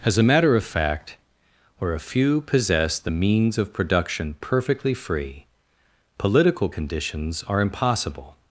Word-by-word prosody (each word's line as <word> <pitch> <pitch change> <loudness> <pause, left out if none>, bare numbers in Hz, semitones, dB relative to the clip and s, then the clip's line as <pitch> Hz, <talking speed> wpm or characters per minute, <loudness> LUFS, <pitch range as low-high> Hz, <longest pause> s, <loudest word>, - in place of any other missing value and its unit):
As 110 -1 +2
a 115 - +6
matter 145 +3 +6
of 110 - +2
fact, 75 -2 -3 0.6
where 90 -3 -3
a 80 - -4
few 135 - +1
possess 80 - +1
the 80 +1 -6
means 105 +6 +1
of 105 -2 -2
production 85 -4 -1
perfectly 130 +1 -1
free 70 - -7 0.7
political 100 - +3
conditions 80 0 -5
are 100 0 0
impossible. 110 +3 -2
100 Hz, 135 wpm, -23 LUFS, 80-125 Hz, 0.7 s, a